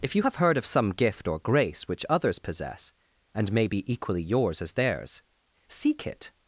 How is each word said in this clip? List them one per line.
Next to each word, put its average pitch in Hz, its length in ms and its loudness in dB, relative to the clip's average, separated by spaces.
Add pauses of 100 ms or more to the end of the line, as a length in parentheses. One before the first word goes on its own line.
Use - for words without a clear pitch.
If - 140 -4
you 202 80 4
have 262 160 2
heard 165 200 4
of 127 80 -2
some 110 280 2
gift - 340 2
or 80 120 -2
grace 120 500 0
which - 200 -4
others 151 300 2
possess, - 540 -8 (420)
and 104 160 0
may 110 160 2
be 101 240 -2
equally 90 320 -2
yours 98 380 0
as 80 120 -4
theirs, 117 500 -2 (440)
seek - 400 -2
it. - 240 -10 (160)